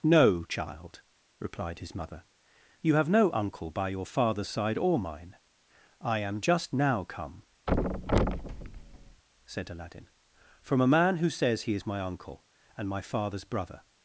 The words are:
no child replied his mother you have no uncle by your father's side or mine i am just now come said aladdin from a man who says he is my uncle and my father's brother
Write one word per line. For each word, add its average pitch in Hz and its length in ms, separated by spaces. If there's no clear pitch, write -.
no 127 420
child - 580
replied 85 400
his 90 140
mother 80 300
you 156 140
have 151 140
no 208 240
uncle 98 380
by 95 180
your 95 180
father's 110 420
side 110 300
or 175 200
mine 85 380
i 110 200
am 101 200
just 170 320
now 131 300
come - 400
said 92 240
aladdin 85 400
from 131 220
a 127 120
man 175 220
who 160 140
says 120 320
he 110 120
is 98 120
my 101 140
uncle 90 440
and 104 120
my 98 120
father's 101 440
brother - 380